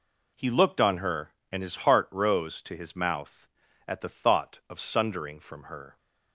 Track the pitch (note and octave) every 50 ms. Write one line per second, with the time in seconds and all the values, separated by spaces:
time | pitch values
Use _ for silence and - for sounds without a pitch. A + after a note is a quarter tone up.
0 | _ _ _ _ _ _ _ _ C3 B2+ A#2 C#3 D3 C#3 - - A#2 G2+ F#2 F2
1 | G2 F#2 E2+ D2+ D#2 _ _ _ _ _ F#2+ F#2+ F#2+ F2+ - - - D3 C3 A2
2 | - _ F#2+ F#2+ G2+ G#2+ G2+ F2+ D#2+ D#2+ - - _ - F2+ E2 E2+ D#2 - F2+
3 | F2+ F2 E2 D2 C#2+ - - - _ _ _ _ _ _ _ _ _ - F#2+ -
4 | - E2+ - - - A#2+ G#2 D#2+ C#2+ _ - - _ _ F2+ - - - - A#2
5 | A2 A2+ F#2 F2 D2+ D2 D2+ D#2+ - - - - - - D#2+ D2 C#2 C#2 _ _
6 | _ _ _ _ _ _